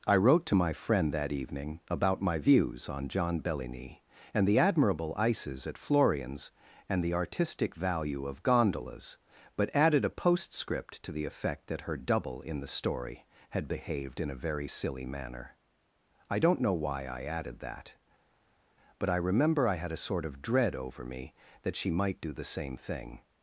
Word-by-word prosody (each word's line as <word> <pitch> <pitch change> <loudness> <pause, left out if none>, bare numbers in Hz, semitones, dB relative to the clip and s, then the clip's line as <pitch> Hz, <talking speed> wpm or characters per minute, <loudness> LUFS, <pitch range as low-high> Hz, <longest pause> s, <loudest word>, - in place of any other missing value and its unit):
I 100 - +7
wrote 135 - +6
to - - +3
my 90 -4 +5
friend 75 0 +1
that 75 -1 -1
evening 70 +3 -5
about 95 +2 +1
my 85 -4 +1
views 60 -3 +4
on 70 0 -5
John 85 -3 0
Bellini, 65 -5 -6 0.3
and 100 - +4
the 105 +1 +5
admirable 135 - +4
ices 100 - -1
at - - -6
Florian's, 70 - +2 0.3
and 90 -2 +1
the 85 +1 0
artistic 90 - -1
value 80 -6 -2
of 70 0 -7
gondolas, 120 -6 +2 0.4
but - - 0
added 150 -1 +6
a - - +3
postscript 175 0 -1
to - - -8
the 75 0 -3
effect - - -5
that - - -4
her - - -4
double 65 0 -1
in 75 -3 -5
the 70 - -8
story 60 - -4 0.2
had - - -3
behaved 70 +1 -5
in 75 -3 -3
a 65 -1 -10
very 75 -3 -2
silly 65 0 -2
manner. 65 -2 -9 0.7
I - - +1
don't 175 +2 +4
know 100 - +3
why 70 -5 -3
I 65 0 -7
added 75 -6 -5
that, - - -10 1.0
but 95 - -1
I 90 - +3
remember 125 - +3
I 100 -6 +2
had 85 0 -5
a 80 - -3
sort - - -2
of 70 -3 -8
dread 120 - +3
over 65 -1 -8
me 65 +1 -10 0.3
that - - -2
she - - 0
might 95 +3 0
do 80 -2 -6
the - - -8
same 65 -2 -3
thing. - - -8
80 Hz, 180 wpm, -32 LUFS, 70-95 Hz, 1.0 s, I